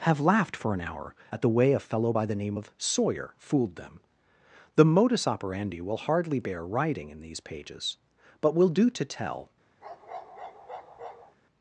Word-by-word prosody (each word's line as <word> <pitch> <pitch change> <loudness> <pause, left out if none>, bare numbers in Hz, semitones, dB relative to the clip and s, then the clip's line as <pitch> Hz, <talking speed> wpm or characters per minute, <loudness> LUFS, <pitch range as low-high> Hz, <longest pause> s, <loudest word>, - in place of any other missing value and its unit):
Have 165 -2 +3
laughed 185 +4 +3
for 110 - -3
an 90 - -4
hour 80 -4 -10 0.2
at - - -8
the - - +4
way 120 +4 +5
a 135 - +1
fellow 115 +1 -1
by 110 -2 0
the 110 -1 -4
name 105 +1 -4
of 105 0 -9
Sawyer - - -1
fooled 120 - -1
them. - - -17 0.7
The 155 - +9
modus 205 +8 +4
operandi 95 -2 -4
will 110 +9 -6
hardly 160 -4 +1
bear 90 -6 -7
writing 120 - -3
in 75 +1 -17
these 80 0 -11
pages, 75 - -8 0.4
but 155 0 +3
will 180 +2 +6
do 200 +9 +4
to 245 - -5
tell. - - -8
115 Hz, 165 wpm, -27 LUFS, 95-155 Hz, 0.7 s, The